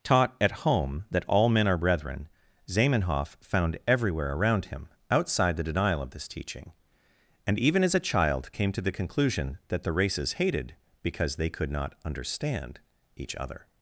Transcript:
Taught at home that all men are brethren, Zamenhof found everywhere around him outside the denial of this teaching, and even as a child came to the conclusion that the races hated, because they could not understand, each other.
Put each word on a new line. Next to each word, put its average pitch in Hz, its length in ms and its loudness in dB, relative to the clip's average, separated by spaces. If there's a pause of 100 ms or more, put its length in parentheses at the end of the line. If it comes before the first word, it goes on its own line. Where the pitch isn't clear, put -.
Taught 131 360 4
at 101 120 4
home 80 600 0
that - 160 0
all 107 220 4
men 110 180 4
are 92 100 4
brethren, 73 500 0 (420)
Zamenhof 92 720 0
found 85 460 0
everywhere 87 460 0
around 98 320 2
him 69 240 -12 (200)
outside 90 480 2
the 82 60 -2
denial 80 380 0
of 65 100 -8
this - 160 -14
teaching, - 440 -12 (760)
and 104 140 2
even 160 240 4
as 185 120 2
a 185 40 4
child 73 540 0
came 98 200 0
to 98 100 -4
the 92 100 0
conclusion 90 680 -2 (120)
that 90 140 -2
the 90 80 -2
races 90 420 0
hated, 127 420 -2 (280)
because 80 340 -2
they 80 120 0
could 78 220 -2
not 71 240 -4 (100)
understand, 71 760 -6 (360)
each - 200 -10
other. - 320 -10 (140)